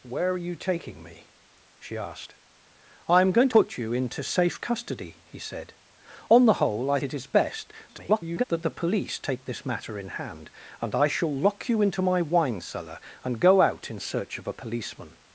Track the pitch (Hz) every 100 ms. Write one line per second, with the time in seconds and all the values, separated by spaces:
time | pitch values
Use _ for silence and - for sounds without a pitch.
0 | 127 135 180 185 175 170 190 170 - 87
1 | 85 82 - _ _ _ _ _ - 110
2 | 92 85 - - _ _ _ _ _ -
3 | - 180 190 214 262 220 - - 113 123
4 | 127 - 135 - 175 - - 240 - 131
5 | 87 - _ 92 - 82 80 _ _ _
6 | - - - 240 240 175 135 107 135 139
7 | 139 139 - - 98 - - - - -
8 | - 214 165 170 247 165 165 - 170 202
9 | 117 - - 127 - - 131 110 - 107
10 | - - 131 80 78 - - - 113 127
11 | 147 - 160 139 180 - - 226 202 185
12 | 185 180 156 170 147 101 - 95 82 85
13 | - - 127 117 175 196 147 85 - 107
14 | - 123 98 - 101 - 120 117 - -
15 | 82 80 _